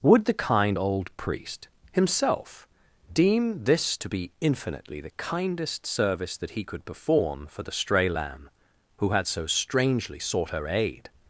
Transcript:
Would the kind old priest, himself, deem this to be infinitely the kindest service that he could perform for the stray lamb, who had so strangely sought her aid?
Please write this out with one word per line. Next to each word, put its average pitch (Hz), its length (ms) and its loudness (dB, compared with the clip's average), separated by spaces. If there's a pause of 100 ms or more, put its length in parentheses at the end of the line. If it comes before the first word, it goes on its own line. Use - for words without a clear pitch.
Would 214 220 8
the 233 80 2
kind 104 460 2
old 95 400 -2
priest, - 500 -8 (240)
himself, - 760 0 (460)
deem 202 520 2
this 156 320 2
to - 120 -10
be 92 300 -4
infinitely 78 640 -2
the 73 100 -12
kindest 175 720 -6
service 95 520 -2
that - 140 -8
he 107 120 -6
could - 220 -10
perform 73 640 0
for - 160 -12
the - 100 -10
stray 92 360 2
lamb, 71 400 -4 (480)
who 101 120 0
had 98 180 2
so - 180 -4
strangely 123 760 0
sought 87 320 -2
her 78 180 -4
aid? 90 420 -2 (200)